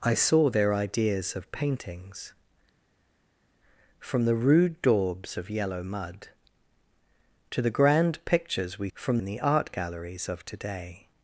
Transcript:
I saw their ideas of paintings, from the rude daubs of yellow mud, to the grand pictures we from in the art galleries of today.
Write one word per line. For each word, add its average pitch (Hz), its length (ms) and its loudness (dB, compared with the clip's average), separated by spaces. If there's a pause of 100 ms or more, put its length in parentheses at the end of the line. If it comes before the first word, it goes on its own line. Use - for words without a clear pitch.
I 117 120 2
saw 160 340 4
their 104 240 2
ideas 101 640 0
of 92 160 -8
paintings, 95 800 -6 (1600)
from 120 280 0
the 117 80 4
rude 156 480 4
daubs 98 560 2
of 90 100 -8
yellow 98 340 -4
mud, 92 460 -8 (1200)
to - 120 -2
the 117 80 2
grand 151 560 4
pictures 95 520 -2
we 101 140 -4
from 120 280 -2
in 110 80 0
the 98 140 -6
art 147 320 0
galleries 87 580 -6
of 90 160 -6
today. 90 680 -10 (140)